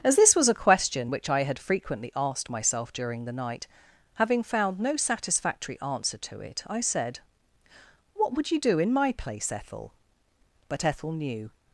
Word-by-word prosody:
"As 265 +1 +5
this 430 0 +11
was 320 -8 +6
a 230 - +5
question 185 - +3
which 140 +2 -5
I 140 0 +2
had 135 -2 -4
frequently 150 - -4
asked 135 -2 -3
myself 115 +1 0
during 120 -1 -6
the 120 - -8
night, 120 -2 -7 0.5
having 235 +1 +2
found 205 -4 -1
no 275 +6 0
satisfactory 300 - -1
answer - - -3
to - - -11
it, - - -8
I 225 +3 -4
said: 240 - -1 0.9
'What 430 -9 -1
would 310 +3 -2
you 320 - +2
do 240 - +2
in 210 +10 +2
my 275 -1 +2
place, 105 - -6
Ethel?' - - -11 0.7
But - - -5
Ethel 155 +1 -2
knew." 120 -8 -7
160 Hz, 175 wpm, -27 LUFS, -, 0.9 s, this